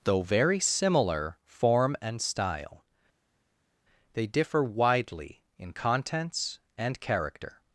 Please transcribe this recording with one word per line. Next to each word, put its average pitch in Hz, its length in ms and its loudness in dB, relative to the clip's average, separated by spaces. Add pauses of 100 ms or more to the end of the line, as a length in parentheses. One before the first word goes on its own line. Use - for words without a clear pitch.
Though 98 180 4
very 123 380 2
similar 95 840 2
form 123 560 2
and 113 220 -6
style, 87 640 -4 (1300)
they 113 140 -2
differ 151 360 0
widely 120 760 0 (160)
in 90 140 -12
contents 139 880 -4 (180)
and 120 220 -4
character. - 640 -4 (120)